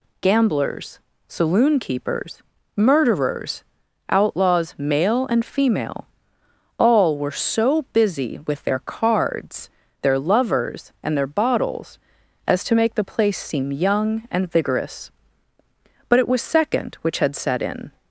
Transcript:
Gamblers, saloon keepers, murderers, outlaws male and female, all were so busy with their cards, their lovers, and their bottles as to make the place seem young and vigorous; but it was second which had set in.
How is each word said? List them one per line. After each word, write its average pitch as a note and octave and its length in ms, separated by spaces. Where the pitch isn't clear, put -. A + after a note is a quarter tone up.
Gamblers, F#3 760
saloon A3+ 520
keepers, - 640
murderers, A3 880
outlaws F#3 680
male D#3+ 500
and A#3 180
female, G#3+ 640
all G3+ 400
were C#3+ 140
so C4 520
busy E3 540
with D3 160
their C3 160
cards, - 920
their C3+ 180
lovers, E3 720
and D#3 140
their C#3 100
bottles G3+ 720
as F#3 160
to - 120
make A3+ 200
the G#3 80
place G#3 340
seem C#3 340
young G#3 600
and F3+ 200
vigorous; C3+ 600
but A#3+ 100
it B3+ 80
was B3 140
second - 600
which - 180
had C#3+ 160
set B2+ 260
in. - 300